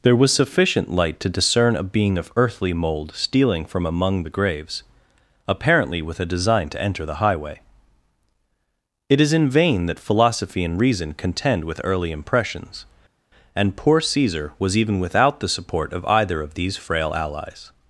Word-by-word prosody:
There 125 -1 +7
was 135 +2 +5
sufficient 180 +7 +2
light 85 -4 -1
to 95 - -3
discern 115 +6 +3
a - - -4
being 100 0 0
of 85 0 -7
earthly 115 -7 +1
mold 80 -2 -4
stealing 130 - +1
from 90 +1 -4
among 90 +3 -1
the 80 - -12
graves, 90 -6 -3 0.7
apparently 85 -1 +2
with 80 +2 -10
a 90 - -2
design 90 0 0
to - - -7
enter 95 -5 -4
the 80 -1 -8
highway. 85 -8 -1 1.5
It 140 +2 +6
is 150 +1 +4
in 160 -3 +4
vain 145 - +3
that 85 -1 -5
philosophy 110 -4 +1
and 85 +1 -4
reason 105 -11 +1
contend 90 -1 -2
with 80 -1 -7
early 90 -2 -2
impressions, 75 -2 -4 0.7
and 100 -1 0
poor 150 +10 +4
Caesar 105 - -1
was 95 +1 -1
even 110 -3 +1
without 90 -2 +2
the - - -4
support - - -3
of 90 -1 -7
either 95 -8 +2
of 75 0 -12
these 90 +4 -4
frail 80 -2 -3
allies. 75 -1 -8
95 Hz, 170 wpm, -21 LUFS, 80-115 Hz, 1.5 s, There